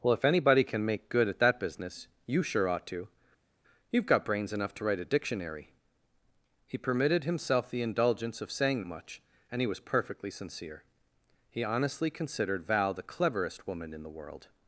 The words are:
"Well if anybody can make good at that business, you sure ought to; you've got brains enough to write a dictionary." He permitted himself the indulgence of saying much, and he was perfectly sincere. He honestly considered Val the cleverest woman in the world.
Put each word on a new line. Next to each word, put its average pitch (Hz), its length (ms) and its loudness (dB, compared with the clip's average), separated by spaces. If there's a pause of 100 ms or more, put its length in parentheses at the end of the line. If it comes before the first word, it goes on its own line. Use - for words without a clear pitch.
"Well 123 120 4
if 113 120 2
anybody 139 380 6
can 107 220 0
make 107 240 -2
good 120 180 4
at 98 120 -4
that 120 200 6
business, - 480 -8 (180)
you 143 160 0
sure 104 260 2
ought 87 200 -2
to; 92 220 -8 (800)
you've 240 160 2
got 120 180 4
brains 104 280 -2
enough 101 220 -4
to 107 100 -8
write 101 160 0
a 87 40 -6
dictionary." 85 680 -4 (960)
He - 80 -6
permitted 135 480 0
himself 131 440 0
the 120 140 -4
indulgence 117 580 0
of 107 100 -8
saying 135 340 0
much, - 380 -12 (260)
and 120 120 -4
he 127 80 0
was 98 100 -2
perfectly - 540 -2
sincere. 82 500 -12 (680)
He 117 140 -4
honestly 131 480 0
considered 98 560 -4
Val 98 280 2
the 90 160 -10
cleverest 110 580 -2
woman 82 260 -6
in 78 80 -10
the 78 140 -12
world. 73 320 -12 (180)